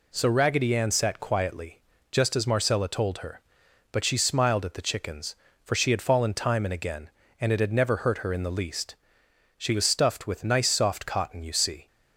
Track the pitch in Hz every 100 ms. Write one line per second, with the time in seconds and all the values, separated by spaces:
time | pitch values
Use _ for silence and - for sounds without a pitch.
0 | _ - 127 120 143 143 123 117 113 -
1 | 107 - - 101 92 - 85 - _ _
2 | _ - 131 131 113 107 - 107 95 -
3 | 104 90 82 - _ _ _ _ _ 107
4 | - 127 - 135 123 110 92 - - 107
5 | - 76 - - _ _ - - - 113
6 | - 127 117 101 123 117 101 90 87 76
7 | 78 _ _ _ 113 110 107 117 127 107
8 | 123 107 95 90 90 92 87 - - -
9 | _ _ _ _ _ _ - 110 - -
10 | 135 - - 92 110 123 127 - 107 -
11 | - 101 90 85 80 - - - - _
12 | _